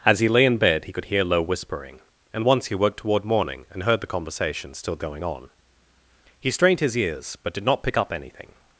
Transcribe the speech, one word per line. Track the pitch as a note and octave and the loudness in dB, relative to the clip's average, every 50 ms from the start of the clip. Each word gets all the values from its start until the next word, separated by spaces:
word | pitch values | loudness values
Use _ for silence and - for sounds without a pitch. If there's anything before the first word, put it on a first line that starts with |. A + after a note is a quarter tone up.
| - | 6
As | G#2+ G#2+ G2+ | 4 4 4
he | A2+ | 4
lay | A2 A2+ A#2+ C3 | 4 6 6 6
in | C3 A#2+ | 6 4
bed | G#2+ G#2+ F#2 D#2+ D#2 - | 4 4 4 4 2 -2
he | - | -6
could | F#2 - F2 | -8 -8 -6
hear | - G2+ G2 F#2+ | -2 0 0 2
low | F2+ F2 E2+ | 2 2 0
whispering, | E2 E2+ F2+ - - - - D2 C#2 C2 C2 - _ _ _ _ _ _ - | 2 0 -2 -4 -4 -10 -10 -10 -10 -14 -18 -20 _ _ _ _ _ _ -8
and | A2 A2 | -2 2
once | B2 C3+ B2 - | 2 2 2 0
he | - G#2+ | -4 0
woke | F#2 G2+ G#2 G2+ | 2 2 0 0
toward | - - G#2+ G#2 G2+ F#2+ | -2 -2 0 0 0 2
morning | G#2+ A2+ G#2+ F2+ C#2 C2+ C2 C2 _ | 0 0 0 0 -2 -6 -12 -14 _
and | - F#2+ F2+ | -10 -4 0
heard | A#2 A#2 - | 0 0 0
the | - | 0
conversation | - - F2+ D#2+ D#2+ - - F#2 D#2+ D2 - - C#2+ C#2 | -4 -4 -6 -4 -6 -6 -4 -4 -4 -4 -6 -12 -14 -16
still | - - - E2+ | -10 -8 -8 -6
going | D#2 - D#2 D2+ D2+ | -6 -6 -8 -6 -6
on. | F2 F2 D2 B1 C2 - _ _ _ _ _ _ _ _ _ _ _ _ _ _ _ - _ _ | -6 -6 -6 -8 -12 -20 _ _ _ _ _ _ _ _ _ _ _ _ _ _ _ -20 _ _
He | - C3 | -4 -4
strained | A#2+ - F3+ F#3 F#3 - | 2 4 4 4 4 4
his | D#3 C3 G#2+ | 0 0 0
ears, | A#2+ G#2 E2+ D2+ C2 - - - - | 0 0 0 -2 -6 -10 -14 -16 -8
but | _ F2 - | _ -8 -8
did | G2+ G2 | -2 0
not | A#2+ C3+ - | 0 0 0
pick | - - - | -2 -2 0
up | A2+ G2+ - | 0 0 0
anything. | F2+ D#2 C#2 C#2 - - - - _ _ _ _ _ | -4 -8 -8 -12 -16 -18 -20 -20 _ _ _ _ _